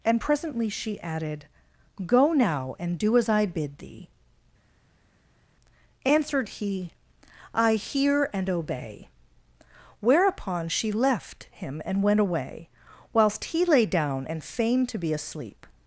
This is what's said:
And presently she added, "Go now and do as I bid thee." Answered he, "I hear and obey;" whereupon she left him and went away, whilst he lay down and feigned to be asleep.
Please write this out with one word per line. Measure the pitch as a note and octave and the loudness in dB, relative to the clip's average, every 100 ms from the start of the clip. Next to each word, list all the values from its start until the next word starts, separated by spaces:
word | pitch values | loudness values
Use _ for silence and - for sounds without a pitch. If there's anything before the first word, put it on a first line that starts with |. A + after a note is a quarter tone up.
And | A3+ A#3 | 0 0
presently | - D4 E4 A#3+ A3 | 0 -2 -2 -4 -4
she | - A3 G#3 | -4 -8 -8
added, | E3+ D#3+ D#3 D3+ - _ _ _ _ - | -6 -4 -4 -8 -12 _ _ _ _ -10
"Go | F3 A#3+ D4 | 2 4 6
now | D#4+ G#3 C#3+ C3 - | 4 2 0 -4 -6
and | F3 E3+ | -4 0
do | G#3+ A#3+ | 4 4
as | A#3 | 4
I | G#3 | 2
bid | G#3 E3 D3 C#3+ | 0 -2 -6 -8
thee." | C3+ A#2 - _ _ _ _ _ _ _ _ _ _ _ _ _ _ _ _ _ _ _ | -16 -16 -20 _ _ _ _ _ _ _ _ _ _ _ _ _ _ _ _ _ _ _
Answered | C4+ D4+ D4+ C#4 A#3 | 2 2 2 -2 -2
he, | - G3+ F#3+ F3+ _ _ _ - - - | -4 -4 -4 -6 _ _ _ -20 -20 -6
"I | - A3+ | 0 2
hear | A3 - C#4 C#4+ C#4+ C#4+ | 2 -2 0 2 2 0
and | G3 F#3 | -2 -2
obey;" | F3 D#3 B2+ A#2 G#2 - _ _ _ _ _ _ - - _ | -2 -2 -6 -8 -12 -18 _ _ _ _ _ _ -20 -20 _
whereupon | G#3 D4+ F#4+ - - F3 E3 | 4 6 4 0 -6 -4 -4
she | - A3 | -4 -2
left | G#3 C4 G#3 - - - | 2 2 2 -4 -20 -20
him | - D#3+ D3 | -10 -8 -6
and | - G3 | -4 0
went | G3+ G#3 | 2 4
away, | G3 E3+ B2 - E3+ _ - - - | 2 0 -4 -12 -16 _ -20 -20 -2
whilst | A3+ G#3+ - | 2 2 0
he | - D#4+ | -4 0
lay | F4 C#4 | 4 4
down | G#3 E3+ D3 C3+ | 4 0 0 -2
and | C3+ D#3+ | -4 -8
feigned | - - A3+ B3+ B3+ | -8 -4 0 0 0
to | G3+ | -2
be | E3 | -2
asleep. | D3+ - D#3 A2+ - - _ | -2 -4 -10 -10 -14 -20 _